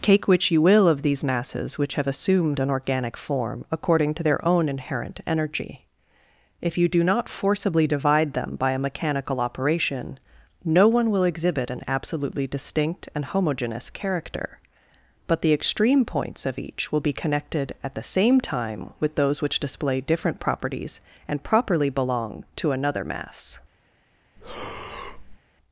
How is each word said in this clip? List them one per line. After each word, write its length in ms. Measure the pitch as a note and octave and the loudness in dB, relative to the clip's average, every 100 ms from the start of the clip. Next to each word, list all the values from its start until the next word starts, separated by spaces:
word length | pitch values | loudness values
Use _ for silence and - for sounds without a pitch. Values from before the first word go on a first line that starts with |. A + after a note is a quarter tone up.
Take 260 | - G3+ - | 6 4 6
which 220 | F#3 - | 2 4
you 140 | D#3+ | 4
will 240 | E3 G#3+ F#3 | 6 8 6
of 160 | C#3+ | 4
these 200 | D3 C#3 | 2 0
masses 540 | C#3 B2+ B2 - B2+ - | 0 -2 -4 -6 -6 -2
which 160 | C#3+ | -2
have 140 | - C#3 | 0 -2
assumed 520 | C3+ - F#3+ D#3+ C#3 | 0 2 4 2 0
an 120 | C#3 | 0
organic 440 | C3 - C3 B2 | -2 0 -2 -2
form 500 | - - C#3 A2 A2+ - | -8 -4 -2 -2 -6 -6
according 440 | D#3+ - D#3+ D3+ | -4 2 2 2
to 80 | D3+ | 2
their 200 | D#3 D3 | 0 2
own 240 | E3+ F3+ D#3 | 4 4 2
inherent 540 | C3+ - B2+ - - - | -2 -6 -6 -6 -8 -2
energy; 580 | D#3+ D#3 - - - _ _ _ _ _ _ _ _ | -2 -2 -6 -8 -14 _ _ _ _ _ _ _ _
if 160 | E3+ | -4
you 120 | F3 F3 | 2 4
do 160 | F3 | 4
not 260 | E3+ G#3+ - | 4 2 -2
forcibly 560 | - G3 G3+ G3 E3 | -2 0 2 2 2
divide 480 | D3+ D3 D3 D3+ D#3 | 2 2 4 4 2
them 220 | B2+ C#3 | -2 -4
by 160 | C#3 C3+ | -2 -2
a 80 | C3 | 0
mechanical 600 | C#3 - D#3+ C#3 - B2+ | -2 -2 -2 -2 -2 -2
operation, 760 | A#2+ - C3+ E3 - C3 - C3+ _ - _ _ | -2 0 0 0 -2 -4 -8 -12 _ -20 _ _
no 220 | E3 E3 G#3+ | 2 6 6
one 240 | A#3 A3+ | 6 2
will 120 | G3+ | 2
exhibit 460 | F3+ E3 E3+ C#3 B2 | 0 0 0 0 -4
an 140 | B2+ - | -6 -2
absolutely 600 | C3+ - D#3 C#3+ - C3+ | -4 -2 -4 -2 -2 -4
distinct 600 | C#3 - - D3+ F3 - | -4 -2 0 -2 -4 -8
and 120 | D3 | -8
homogeneous 680 | C#3+ G3 F3 C3 A#2+ A2+ - | -2 0 0 0 -4 -6 -10
character, 680 | - G3 F3+ - - - - _ _ _ _ _ _ - | -8 -4 -4 -6 -8 -10 -12 _ _ _ _ _ _ -2
but 160 | E3 | 0
the 100 | D#3+ | 2
extreme 500 | D3+ - - A3+ C#4 | 2 0 2 4 4
points 440 | A#3+ D3+ - - C3+ | 2 -2 -4 -4 -4
of 100 | B2+ | -4
each 340 | - - - | -8 -8 -2
will 100 | D#3 | 0
be 120 | D3 | 0
connected 640 | C#3 D3+ D3 - D3 C3+ - | -2 -2 -2 -2 -4 -4 -6
at 100 | C3+ | -8
the 100 | A#2+ | -8
same 380 | - F#3+ A3 C4 | -2 2 4 4
time 520 | - C3+ A2+ G#2+ - - | 2 -4 -4 -6 -10 -4
with 140 | D3+ | -2
those 240 | - C#3+ D3 | 2 0 2
which 200 | D3 - | -2 -2
display 420 | C#3 - C#3+ C3 | -4 -2 -2 -2
different 380 | C3+ E3 F3 - | 0 0 0 -2
properties 600 | - B2+ C3 C3+ - - _ - - | -4 -2 -4 -6 -8 -12 _ -18 -6
and 160 | D3 | -6
properly 480 | - A3 A#3 E3+ C#3+ | 2 2 2 0 2
belong 520 | C3+ B2+ B2 A2 A2 - | 0 0 0 -2 -8 -12
to 160 | - D#3 | -4 -2
another 320 | C3 C#3+ C#3 | 0 0 -2
mass. 560 | D#2+ - - - - - - _ _ _ _ _ _ - - - - - - - C6+ - - - _ _ _ | -6 -8 -10 -12 -12 -14 -20 _ _ _ _ _ _ -20 -14 -12 -10 -10 -12 -12 -12 -14 -16 -18 _ _ _